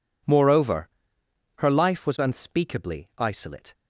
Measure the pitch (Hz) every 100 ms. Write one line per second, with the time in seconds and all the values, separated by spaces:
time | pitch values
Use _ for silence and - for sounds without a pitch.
0 | _ _ - 147 139 151 127 80 - _
1 | _ _ _ _ _ _ 143 143 185 180
2 | - 135 131 - - 165 170 120 85 78
3 | - - 113 101 80 73 - _